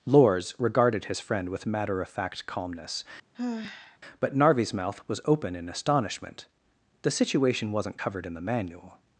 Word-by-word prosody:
Lors 110 -10 +7
regarded 120 -3 +3
his 95 - -4
friend 100 -6 -3
with 95 +3 -7
matter 105 -3 -1
of 90 - -6
fact - - -6
calmness, 85 -3 -6 1.2
but 135 - -1
Narvi's 140 -7 +6
mouth 100 0 -4
was - - -4
open 150 -12 +2
in 85 0 -9
astonishment. 145 +11 -1 0.6
The - - +3
situation 125 - +2
wasn't 105 -2 -3
covered 95 -1 -5
in 85 -2 -8
the 80 - -11
manual. 90 -3 -5
100 Hz, 150 wpm, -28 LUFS, 90-125 Hz, 1.2 s, Lors